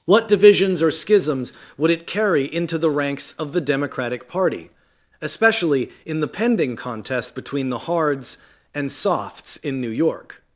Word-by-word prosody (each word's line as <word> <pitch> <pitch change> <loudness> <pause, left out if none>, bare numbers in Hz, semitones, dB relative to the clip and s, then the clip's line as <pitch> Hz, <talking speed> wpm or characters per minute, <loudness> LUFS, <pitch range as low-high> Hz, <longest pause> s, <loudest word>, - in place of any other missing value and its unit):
What 215 +6 +4
divisions 195 -4 +6
or 165 -1 +4
schisms 155 -6 +3 0.2
would 160 +4 +2
it 170 0 -3
carry 200 -8 +1
into 165 +2 -3
the 160 0 +1
ranks 145 -1 -1
of 150 -2 -8
the 180 - 0
Democratic 135 -4 -3
party, 185 +1 -3 0.5
especially 175 - +2
in 155 -1 -5
the 150 - -1
pending 220 - -1
contest 125 +1 -6
between 135 0 -5
the 120 -2 -4
"Hards" 150 -5 -2 0.4
and 145 -2 -4
"Softs" - - 0
in 135 -2 -6
New 125 -2 -5
York? 160 +9 -3
155 Hz, 155 wpm, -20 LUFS, 135-180 Hz, 0.5 s, divisions